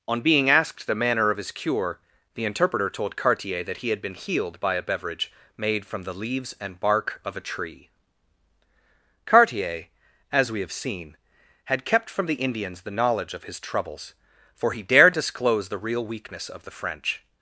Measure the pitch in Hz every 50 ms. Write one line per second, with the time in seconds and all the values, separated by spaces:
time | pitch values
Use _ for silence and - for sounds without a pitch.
0 | _ - 117 120 120 156 160 143 135 135 139 156 156 - - - - - 110 107
1 | 120 123 120 113 110 107 101 101 95 - - - - 160 135 110 95 87 85 _
2 | _ _ _ _ _ _ _ 123 113 107 104 - 170 180 - 107 101 95 - -
3 | 107 98 - - - 127 117 - - 98 90 87 90 95 92 - - 117 110 104
4 | 104 98 92 - - - 185 135 98 87 80 - - 95 92 90 87 - 98 87
5 | - 85 82 - - - _ - - _ _ - 107 107 107 104 98 - - 98
6 | 90 95 90 95 107 117 127 131 127 - - _ 104 95 92 90 - 104 104 107
7 | - - - - _ 101 92 95 - - - - 90 82 73 65 - _ _ _
8 | _ _ _ _ _ _ _ _ _ _ _ _ _ _ _ _ _ _ _ _
9 | _ _ _ _ _ - - 233 233 - 127 104 92 87 85 82 87 _ _ _
10 | _ _ _ _ _ _ - 139 131 113 113 104 95 87 - - - 135 104 90
11 | 82 76 73 _ _ _ _ _ _ _ _ _ _ - 131 131 - - 220 226
12 | - - - - 185 160 156 127 131 131 117 110 101 92 90 90 _ 104 98 110
13 | 120 123 117 101 90 - - 85 - - 90 - - - - 107 92 80 76 78
14 | - - _ _ _ _ _ _ _ _ _ _ - 117 - 120 98 - 123 139
15 | 156 180 170 165 143 - - - 123 123 113 104 95 92 107 92 101 110 117 120
16 | 117 104 113 107 _ - 92 87 - - 90 87 - - - - - 90 80 76
17 | - - - - _ _ _ _